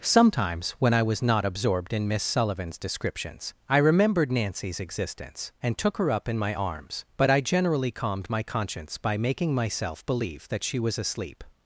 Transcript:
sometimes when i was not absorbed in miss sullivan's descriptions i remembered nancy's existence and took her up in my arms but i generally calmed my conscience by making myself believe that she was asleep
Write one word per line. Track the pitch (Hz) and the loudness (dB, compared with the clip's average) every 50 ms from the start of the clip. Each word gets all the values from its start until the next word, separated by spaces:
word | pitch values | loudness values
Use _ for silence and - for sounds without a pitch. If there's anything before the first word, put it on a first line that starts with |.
| - | 0
sometimes | - - 233 233 226 - 147 101 87 87 82 - - - - | 6 6 8 8 8 6 4 -2 -2 -2 -4 -6 -6 -2 2
when | 135 120 117 | 2 4 4
i | 117 113 | 4 2
was | 110 110 - | 2 0 0
not | 123 120 113 107 - | 2 2 2 4 2
absorbed | 98 92 101 104 113 92 90 90 - 117 | 0 -2 0 0 2 2 0 0 -2 -2
in | 107 104 | -2 0
miss | 104 107 104 - | 0 0 0 -2
sullivan's | - - 135 117 104 95 92 90 85 - - | 0 0 0 0 0 0 -4 -6 -8 -8 -8
descriptions | - 92 - - - 95 - - - 78 - - - - - _ _ - | -6 -6 -6 -2 -4 -4 -4 -4 -8 -8 -10 -10 -12 -12 -12 _ _ 2
i | 135 | 2
remembered | 143 143 156 165 185 208 220 202 175 156 127 | 4 6 6 6 6 4 4 2 0 0 2
nancy's | 127 123 110 101 92 - - 95 87 - | 0 0 0 -2 -4 -4 -6 -6 -6 -6
existence | 95 85 - - 95 - - - - 67 - - - - _ _ | -8 -6 -4 -4 -4 -4 -6 -12 -14 -14 -10 -12 -12 -12 _ _
and | - 123 110 | -4 -2 -2
took | - - 208 - | 0 0 -2 0
her | - 196 151 | 2 0 0
up | 113 104 _ | 0 0 _
in | - 113 110 | -2 -2 -2
my | 104 101 104 | -2 -2 -2
arms | 82 98 92 78 76 - - - - - _ _ | -2 -4 -4 -4 -6 -10 -10 -12 -12 -12 _ _
but | - 139 131 | 2 4 4
i | 135 143 | 4 4
generally | 127 - 185 180 185 175 160 139 131 123 | 2 2 0 2 2 2 0 0 0 -2
calmed | - - - 110 98 98 92 | -4 -2 -2 -2 -2 -4 -4
my | - 113 110 | -2 -4 -4
conscience | 107 - - 117 104 - - 92 78 - - | -4 -2 -2 -2 -2 -2 -6 -10 -10 -10 -12
by | - - 113 104 | -4 -2 -2 0
making | 104 113 123 139 - 180 160 139 | 0 0 -2 0 0 0 0 0
myself | 123 117 107 - - 107 85 78 - - | 0 0 -2 -2 -4 -4 -4 -6 -6 -4
believe | - 131 120 120 90 73 71 - - | -2 -2 -2 -2 -4 -6 -12 -8 -6
that | 117 104 - | -4 -4 -4
she | - - 127 | -2 -2 0
was | 113 113 110 | 0 0 -2
asleep | - 104 - - 120 95 - - _ - - _ _ _ | -2 -4 -4 -4 -6 -6 -8 -10 _ -18 -18 _ _ _